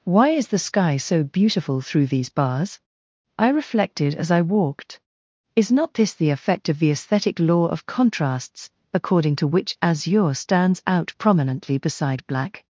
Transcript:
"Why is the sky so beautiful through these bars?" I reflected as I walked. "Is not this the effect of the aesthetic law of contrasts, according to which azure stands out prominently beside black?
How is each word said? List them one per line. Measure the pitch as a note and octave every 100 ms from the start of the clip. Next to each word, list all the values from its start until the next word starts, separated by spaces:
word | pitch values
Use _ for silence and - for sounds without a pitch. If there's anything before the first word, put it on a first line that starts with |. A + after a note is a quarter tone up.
"Why | - F#3+ C#4
is | D#4+ A3
the | G3
sky | - G#3 F3 C#3
so | - E3+
beautiful | D3 F#3 G#3+ F3 D3 C3
through | C3 D#3 C3+
these | C3+ B2+
bars?" | - C3+ B2+ F#3+ - _ _ _ _ _ -
I | A3+
reflected | D4 - A3 G3 - C#3+
as | D3 E3
I | F3
walked. | E3+ G#3 D#3 C#3+ - - _ _ _ _ _
"Is | - G3+
not | C4 D#4+
this | - G#3+
the | - D#3
effect | C#3 - F3+ -
of | D3
the | D#3
aesthetic | D3 - G#3 G3+ -
law | E3 E3+ E3+
of | -
contrasts, | - - B3 - C#3 C3 - - - _ _
according | E3 - F3 D#3 C#3+
to | D3
which | E3+ - -
azure | F3+ D#3 D#3+ G#3 F3
stands | C3 - F3+ F#3 F#3 -
out | F3+ - -
prominently | A3 F3+ C3 C3 - C3+
beside | D#3+ - C#3+ C3
black? | - C3+ E3 - _ _